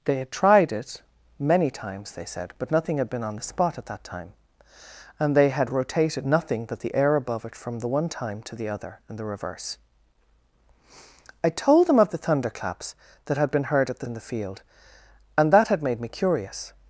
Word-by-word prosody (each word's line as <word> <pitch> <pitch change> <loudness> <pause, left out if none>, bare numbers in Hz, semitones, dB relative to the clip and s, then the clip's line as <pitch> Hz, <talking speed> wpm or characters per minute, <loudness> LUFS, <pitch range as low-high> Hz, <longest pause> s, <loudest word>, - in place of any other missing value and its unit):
"They 140 -2 +1
had 130 0 -7
tried 195 -3 +6
it 115 +5 -8 0.3
many 160 +2 +3
times, 100 -4 -11
they - - -11
said, 90 0 -9
but 130 - -7
nothing 160 0 +1
had 130 -5 -1
been 125 0 -5
on 105 -1 -5
the 105 - -12
spot 175 -3 -1
at - - -11
that - - -11
time - - -12 0.9
and 145 -1 +1
they 140 0 +8
had 135 -3 -1
rotated 135 +2 -1
nothing 155 -5 0
but - - -8
the 115 - -6
air 140 +2 +4
above 120 -6 -3
it 115 - -11
from 120 -1 -9
the 120 +1 -5
one 145 +7 -1
time 110 -8 -7
to 115 - -12
the 115 -1 -6
other, 105 -1 -9
and 110 - -13
the 110 - -7
reverse. 100 - -7 1.7
I 165 - +4
told 295 - +6
them 310 -9 +6
of 210 -5 +7
the 170 - -5
thunderclaps 135 -9 -3 0.3
that 145 - -2
had 145 -2 +1
been 145 -1 +1
heard 135 -1 +2
at - - -10
the 140 - -8
in 120 - -8
the 115 - -13
field 105 -6 -7 0.7
and 155 +2 +4
that 215 +3 +8
had 200 -8 +1
made 120 -4 -2
me 115 - -7
curious. 160 - -3
135 Hz, 210 wpm, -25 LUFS, 115-160 Hz, 1.7 s, they